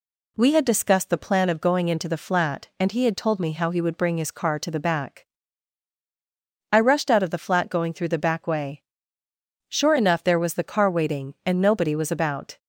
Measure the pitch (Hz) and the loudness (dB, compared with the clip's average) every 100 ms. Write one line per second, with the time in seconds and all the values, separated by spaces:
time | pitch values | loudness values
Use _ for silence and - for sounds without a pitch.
0 | _ _ _ - 254 311 262 214 - 190 | _ _ _ 2 4 4 2 0 2 0
1 | - 170 - 190 185 160 175 180 170 160 | 2 -4 0 0 2 0 0 0 0 -2
2 | 165 165 - 185 156 139 - _ 190 214 | -4 -6 -2 -2 0 -6 -14 _ -2 2
3 | 247 196 226 202 165 160 170 175 170 165 | 0 0 -2 -2 -2 -2 -2 0 -2 0
4 | 175 165 160 - 170 151 - 156 165 160 | -2 -2 -4 -4 -2 -2 -4 -4 -2 -2
5 | 135 - _ _ _ _ _ _ _ _ | -4 -12 _ _ _ _ _ _ _ _
6 | _ _ _ _ _ _ _ 220 226 285 | _ _ _ _ _ _ _ 4 4 2
7 | - 220 185 175 - 180 - 170 165 160 | 2 2 2 -4 0 -2 0 -2 -2 -4
8 | 170 160 165 160 - 156 139 151 _ _ | -4 0 -2 -2 -4 -4 -6 -12 _ _
9 | _ _ _ _ _ _ _ - 294 302 | _ _ _ _ _ _ _ 0 2 4
10 | 196 170 - 170 170 - 165 - 202 170 | 2 2 2 0 0 -4 -4 0 0 2
11 | 156 143 135 - - 180 196 - 160 151 | -2 -2 -8 -6 -2 2 2 2 0 0
12 | 156 160 156 143 151 - | -2 -2 -2 -4 -10 -20